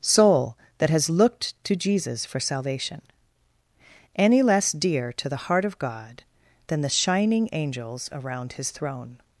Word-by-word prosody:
soul 195 - +5 0.2
that 155 - +3
has 160 -1 +3
looked 220 +8 +2
to 200 - 0
Jesus 185 - -2
for 130 - -7
salvation, 135 +1 -4 1.1
any 220 +7 +6
less 200 -6 +4
dear 150 -7 -2
to 140 - -5
the 140 -1 -7
heart 180 +2 +2
of 205 -3 -5
God 115 -2 -9 0.4
than 155 -2 -2
the 140 - -2
shining 215 - +2
angels 125 -5 -6
around 125 -3 -9
His 135 -1 -5
throne 125 -4 -9
150 Hz, 145 wpm, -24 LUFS, 125-195 Hz, 1.1 s, any